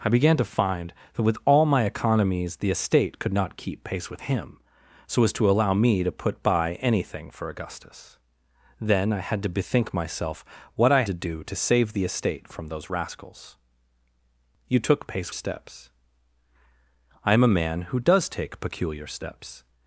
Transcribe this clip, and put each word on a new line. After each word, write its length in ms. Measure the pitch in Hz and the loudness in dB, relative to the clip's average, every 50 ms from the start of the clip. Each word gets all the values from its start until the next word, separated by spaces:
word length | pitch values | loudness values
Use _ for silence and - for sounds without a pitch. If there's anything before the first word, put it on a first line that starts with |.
| - | 2
I 60 | 113 | 4
began 280 | 117 123 135 156 160 | 4 6 6 6 4
to 80 | 135 110 | 4 2
find 480 | - - - 101 95 95 87 85 85 - - - - _ | 0 0 0 0 0 -2 -4 -6 -10 -12 -16 -20 -10 _
that 100 | - 110 | 0 2
with 140 | 110 110 - _ | 2 0 2 _
all 200 | 135 143 151 160 | 4 6 6 6
my 200 | 151 143 127 113 | 4 4 2 2
economies 720 | 101 - - - 113 110 110 101 95 92 90 90 87 - | 0 -2 -2 0 2 4 4 4 2 0 0 -2 -4 -6
the 140 | _ - 98 | _ -2 -2
estate 480 | 90 - - - - 147 107 87 - _ | 0 -2 -2 2 2 2 2 2 -4 _
could 140 | - 107 95 | -4 -2 0
not 240 | 101 95 - - | 0 -2 -2 -6
keep 260 | - - 95 82 - _ | -10 -8 -8 -8 -8 _
pace 260 | - - 90 - - | -6 -6 -6 -6 -8
with 120 | - - | -12 -10
him, 380 | - - 135 110 76 73 - _ _ _ _ _ _ _ - - _ | -4 -2 -2 -2 -2 -8 -16 _ _ _ _ _ _ _ -20 -20 _
so 180 | - - 127 117 | -4 2 2 2
as 100 | 107 - | 2 2
to 160 | - 113 98 | 2 2 4
allow 240 | 98 104 107 98 95 | 4 4 4 2 4
me 300 | 101 113 123 107 92 90 | 4 4 4 4 2 0
to 80 | 90 | -2
put 300 | - - - 110 - _ | -4 -2 -4 -4 -4 _
by 340 | _ 107 92 85 82 82 87 | _ 2 2 2 0 -2 -4
anything 540 | - - 127 117 98 85 - - 80 78 78 | -2 0 0 2 0 0 -4 -10 -12 -12 -14
for 200 | - - 82 80 | -12 -10 -10 -10
Augustus. 680 | 78 - - - - - - - - - - - - _ _ _ _ _ _ _ _ _ _ _ _ _ | -8 -10 -12 -12 -12 -18 -18 -20 -20 -20 -20 -20 -20 _ _ _ _ _ _ _ _ _ _ _ _ _
Then 340 | 113 107 104 95 95 107 107 | 0 2 2 2 2 0 -2
I 60 | 98 | -2
had 240 | 90 - 113 101 101 | -2 -4 -4 -2 -4
to 60 | 95 | -4
bethink 440 | 87 98 - - - 123 113 - - | -4 -4 -4 0 0 0 0 0 -4
myself 500 | 90 82 80 - - 85 80 78 - - - - - - - _ | -4 -4 -4 -6 -6 -6 -6 -6 -10 -16 -20 -20 -20 -20 -14 _
what 160 | - 117 131 | 2 4 4
I 120 | 143 135 117 | 4 4 2
to 80 | 101 90 | 0 -4
do 280 | 85 - 85 80 80 78 | -4 -6 -6 -6 -8 -8
to 100 | - 98 | -10 -8
save 380 | - - - 123 120 120 107 | -6 0 2 2 2 2 0
the 120 | 107 101 92 | -2 -4 -4
estate 420 | 90 - - - 95 80 69 _ | -2 -4 -4 -4 -4 -4 -4 _
from 200 | - - - 82 | -14 -12 -12 -10
those 240 | 76 80 80 78 - | -8 -10 -10 -8 -6
rascals." 680 | 90 85 85 - - - - - - - - - - _ _ _ _ _ _ _ _ _ _ _ _ _ _ _ _ _ _ _ _ _ _ | -6 -6 -6 -6 -10 -16 -16 -18 -18 -20 -20 -20 -20 _ _ _ _ _ _ _ _ _ _ _ _ _ _ _ _ _ _ _ _ _ _
"You 120 | _ 127 123 | _ 0 0
took 280 | - - 147 - - | 2 2 0 0 0
pace 260 | - - 98 87 - | -8 -6 -6 -6 -6
steps." 600 | - - - 101 85 - _ - - - - _ _ _ _ _ _ _ _ _ _ _ _ _ _ _ _ _ _ _ _ _ _ _ _ _ _ _ | -10 -8 -8 -8 -8 -8 _ -20 -20 -20 -20 _ _ _ _ _ _ _ _ _ _ _ _ _ _ _ _ _ _ _ _ _ _ _ _ _ _ _
"I 120 | _ 104 104 | _ 2 4
am 100 | 117 123 | 6 6
a 120 | 120 101 | 4 4
man 260 | 85 82 80 80 87 87 - | 2 2 0 -2 -4 -6 -6
who 80 | - 127 | -6 0
does 300 | 120 165 185 190 - - | 2 4 4 4 2 -2
take 280 | - - 80 - - - | -6 -6 -6 -8 -8 -8
peculiar 480 | - - - - 90 80 78 73 73 | -8 -8 -4 -4 -4 -4 -4 -8 -10
steps. 580 | 73 - - - 80 - _ - - - - _ _ _ _ _ | -12 -12 -10 -10 -12 -12 _ -18 -18 -18 -20 _ _ _ _ _